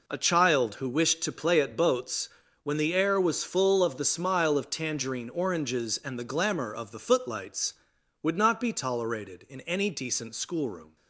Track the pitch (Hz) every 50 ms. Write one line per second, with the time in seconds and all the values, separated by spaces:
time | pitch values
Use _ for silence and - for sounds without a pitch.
0 | _ _ - 135 - - 180 170 180 180 156 135 123 110 98 - 135 127 120 156
1 | 165 156 - - - 160 135 - - 165 180 156 139 127 117 113 170 165 131 120
2 | - - - - - - - _ _ _ _ _ _ 143 147 151 151 156 175 185
3 | 196 202 196 196 185 170 143 - - - - 185 190 190 196 190 180 165 131 127
4 | 139 - - 165 175 185 190 180 165 156 147 143 123 - - - 160 156 156 143
5 | - 135 131 123 117 120 - 170 180 185 180 165 147 117 127 123 117 110 104 -
6 | - 139 127 120 123 113 127 156 185 214 202 156 127 107 107 113 117 101 - 107
7 | - - 247 247 254 - 113 101 95 - - - - - - _ _ _ _ _
8 | _ _ _ _ - 160 160 180 214 226 226 226 247 233 - - - 127 123 120
9 | 117 113 117 110 104 95 92 87 - _ 135 131 - 160 175 196 196 208 151 -
10 | 131 123 - - 117 113 117 - - - 175 165 143 117 95 82 78 78 _ _
11 | _